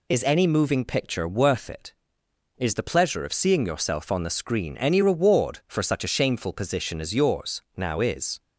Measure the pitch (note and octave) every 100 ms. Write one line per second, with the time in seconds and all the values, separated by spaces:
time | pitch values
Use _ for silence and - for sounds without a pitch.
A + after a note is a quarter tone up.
0 | _ B2+ A#2 D#3 F#3 D#3 D3 C3+ A#2+ -
1 | - - E2 G2+ C#3+ B2 - - - _
2 | _ _ _ _ _ _ B2 G2 - F3
3 | F3+ - C#2+ - F#3+ F3+ G2 D#2 - D#2
4 | - F#2 E2 - - A#2 D#2+ C2 C#3 F#3
5 | G3 E3 G3 F3+ D2+ - _ - F#2+ -
6 | F2+ - C3+ A#2+ F#2+ - G2 F2+ - D#2+
7 | D#2 A2 C#3+ F2 - - _ - F2+ D#2+
8 | A#2 C2+ - - _